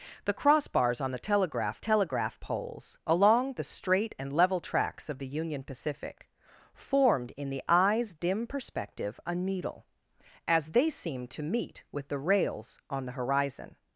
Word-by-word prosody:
The - - +2
crossbars 285 - +3
on 130 -1 -1
the 125 - -5
telegraph 200 -5 0
telegraph 215 -5 0
poles, - - -5
along 220 +10 +5
the - - -4
straight 195 +4 +1
and 135 +1 -6
level 180 +3 +4
tracks - - -1
of 145 - -5
the 135 - -6
Union 150 0 -4
Pacific, 140 +2 -4 0.4
formed 255 - +2
in 140 0 -7
the 135 -1 -5
eye's 200 +4 +4
dim 190 +8 -1
perspective 115 - -5
a 175 - -3
needle, 185 0 -4 0.6
as 160 -1 +2
they 300 +7 +4
seemed 130 - -1
to 150 - -3
meet 225 +11 -4
with 145 -1 -7
the 145 - -3
rails 190 +7 0
on 135 -2 -4
the 125 - -7
horizon. 140 +1 -1
165 Hz, 155 wpm, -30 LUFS, 135-205 Hz, 0.6 s, along